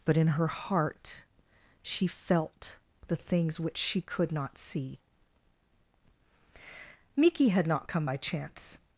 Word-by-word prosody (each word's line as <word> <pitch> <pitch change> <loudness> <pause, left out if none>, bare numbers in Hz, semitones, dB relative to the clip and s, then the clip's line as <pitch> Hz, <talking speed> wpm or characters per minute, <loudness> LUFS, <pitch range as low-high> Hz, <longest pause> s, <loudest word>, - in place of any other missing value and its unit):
But 160 -1 +4
in 160 0 +6
her 165 +1 +2
heart 160 -1 -2 0.6
she 190 - -1
FELT 170 -2 -2 0.3
the 170 - 0
things 170 0 -1
which 165 -1 -4
she 190 - +3
could 170 -1 -2
not 140 -4 -4
see. 135 -4 -6 2.2
Miki 300 -3 +6
had 185 -4 +3
not 155 -3 0
come 165 -5 -1
by 130 0 -2
chance. 70 - -4
165 Hz, 125 wpm, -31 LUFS, 155-180 Hz, 2.2 s, in